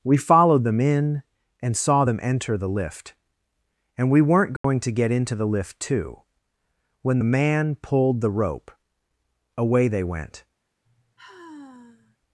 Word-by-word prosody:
We 135 +3 +4
followed 160 -1 +5
them 115 -1 0
in 145 +1 0 0.4
and 120 -2 -3
saw 140 +3 +3
them 120 -5 0
enter 125 -2 -2
the 95 -1 -6
lift, 95 -5 -7 0.8
and 125 +2 0
we 150 +2 +7
weren't 170 +1 +3
going 135 -1 -2
to 120 - -4
get 115 0 0
into 125 0 -1
the 110 0 -3
lift 100 -4 -5
too, - - -5 0.8
when 130 -1 0
the 125 - 0
man 150 +5 +1
pulled 130 -3 0
the 110 -3 0
rope, 105 -3 -4 0.9
away 125 +2 +2
they 105 -5 -3
went. 85 -4 -10
125 Hz, 140 wpm, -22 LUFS, 110-140 Hz, 0.9 s, we